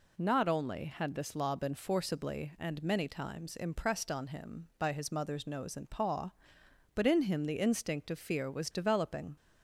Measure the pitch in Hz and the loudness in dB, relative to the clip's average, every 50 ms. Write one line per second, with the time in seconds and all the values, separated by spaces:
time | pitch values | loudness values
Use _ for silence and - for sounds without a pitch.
0 | _ _ _ - 175 202 240 269 220 175 160 156 143 123 101 - - 156 139 - | _ _ _ -2 2 4 4 4 6 4 4 4 2 0 -2 -4 -4 -6 -4 -2
1 | 165 147 139 - 147 - - 151 143 139 139 135 139 139 139 - - - 190 185 | -2 -2 -2 -4 -4 -4 -2 0 0 0 0 0 0 -2 -2 -4 0 0 2 2
2 | - - 160 151 - 143 143 143 147 147 151 - 160 170 156 147 151 170 208 202 | 2 0 -2 -2 -2 -4 -2 -4 -4 -6 -6 -6 -4 -4 -2 -2 0 2 2 2
3 | 156 135 - - 139 151 156 170 165 160 - - - 170 156 - - 220 220 - | 2 -2 -2 -4 -6 -4 -4 -6 -8 -8 -6 -4 -4 -4 -4 0 0 0 0 0
4 | - - 156 135 131 131 151 - - - - 160 165 - _ _ 160 151 143 147 | -2 -4 -2 -4 -4 -6 -8 -8 -8 -10 -12 -12 -12 -14 _ _ 0 0 0 0
5 | 147 - 156 151 151 151 147 143 - 151 147 139 131 147 - 139 139 - - - | -4 -2 -2 -2 -2 -2 -4 -4 -4 -4 -6 -4 -6 -6 -8 -10 -10 -8 -2 0
6 | 220 190 156 147 139 180 - _ - - - - - - - _ _ _ _ - | 0 2 2 0 -2 -6 -10 _ -20 -20 -20 -20 -20 -20 -20 _ _ _ _ 4
7 | 208 254 330 339 269 196 175 147 147 151 156 - 190 233 226 - - - 156 147 | 6 6 6 6 6 4 2 2 2 0 0 4 4 4 4 4 2 -2 -2 -2
8 | - - 165 - - - 170 143 135 135 139 139 160 - - 185 175 214 220 202 | -2 -6 -8 -6 -2 0 0 0 0 -2 -2 -4 -4 -2 -4 0 2 4 4 4
9 | 165 - - 147 - 139 147 - _ _ _ _ | 2 0 -2 -6 -6 -8 -10 -14 _ _ _ _